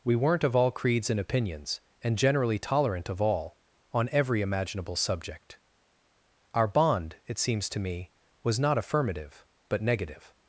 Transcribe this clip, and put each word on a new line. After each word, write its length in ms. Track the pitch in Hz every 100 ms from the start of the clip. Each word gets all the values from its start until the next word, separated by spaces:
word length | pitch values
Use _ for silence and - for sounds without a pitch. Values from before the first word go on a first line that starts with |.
We 120 | 120
weren't 280 | 120 143 170
of 120 | 143
all 160 | 123 127
creeds 380 | - 127 120 -
and 100 | 107
opinions, 640 | 92 131 107 78 73 - _ _
and 160 | 120 110
generally 400 | 131 143 120 107
tolerant 520 | - 139 135 90 85
of 120 | 92
all, 360 | 107 92 80 _ _ _ _
on 160 | 120 120
every 300 | 143 131 113
imaginable 540 | 98 98 95 101 90
subject. 640 | 90 - 90 - 85 _ - _ _ _ _ _ _ _ _ _
Our 140 | 117 110
bond, 500 | 147 160 107 80 - -
it 100 | 113
seems 320 | - 110 -
to 100 | 110
me, 320 | 95 87 92 _ _ _
was 160 | 120 113
not 180 | 143 135
affirmative, 680 | - 151 123 80 76 - _ _ _
but 140 | 104
negative. 520 | 107 117 78 - - _